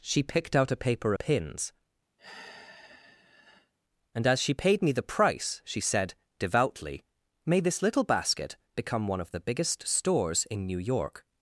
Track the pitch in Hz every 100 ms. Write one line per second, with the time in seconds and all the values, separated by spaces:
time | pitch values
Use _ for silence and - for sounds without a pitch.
0 | - 151 139 165 - 143 131 127 127 117
1 | 110 98 - 131 76 - - _ _ _
2 | _ _ - - - - - - - -
3 | - _ _ _ - _ _ _ _ _
4 | _ 117 120 127 - 139 185 202 170 123
5 | - - 202 - - - - 107 - 107
6 | 95 - _ _ 92 117 131 - 76 71
7 | _ _ _ _ - 180 180 - 196 277
8 | 233 107 - - 73 - _ - - 117
9 | 104 92 87 85 - 127 170 - - -
10 | 185 170 87 85 - 107 92 90 95 127
11 | 71 - _ _